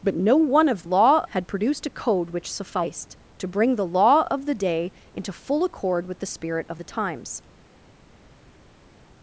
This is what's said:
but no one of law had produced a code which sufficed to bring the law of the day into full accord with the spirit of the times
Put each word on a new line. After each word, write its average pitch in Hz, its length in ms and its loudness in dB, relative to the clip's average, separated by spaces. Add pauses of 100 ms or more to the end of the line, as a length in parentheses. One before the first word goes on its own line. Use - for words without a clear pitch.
but 190 120 0
no 190 200 4
one 311 320 4
of 202 180 -2
law 214 480 4
had 185 160 -4
produced 226 400 -4
a - 60 -8
code 180 380 -2
which 170 200 -8
sufficed - 680 -6 (220)
to 190 80 -6
bring 214 300 2
the 202 80 0
law 196 440 4
of 277 160 -4
the 285 100 -2
day 170 360 -2 (220)
into 190 200 -8
full 302 300 -2
accord 180 440 -2
with 180 120 -8
the 185 80 -6
spirit 165 420 -6
of 165 100 -8
the 170 80 -12
times - 580 -8 (1800)